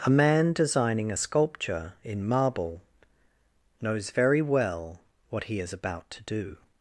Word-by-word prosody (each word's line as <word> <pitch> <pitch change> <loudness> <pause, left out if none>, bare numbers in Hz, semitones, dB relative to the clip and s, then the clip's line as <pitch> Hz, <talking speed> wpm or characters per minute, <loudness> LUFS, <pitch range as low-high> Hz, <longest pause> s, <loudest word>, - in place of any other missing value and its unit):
A - - +2
man 150 +4 +6
designing 120 -10 +2
a 100 - -4
sculpture 95 - -1
in 100 -3 -6
marble 115 -9 0 1.0
knows 110 -3 -3
very 135 +5 +4
well 90 - -1 0.3
what - - -4
he 110 -3 -5
is 90 +1 -6
about 95 -3 -7
to 110 - -13
do. 105 -2 -6
110 Hz, 140 wpm, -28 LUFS, 95-140 Hz, 1.0 s, man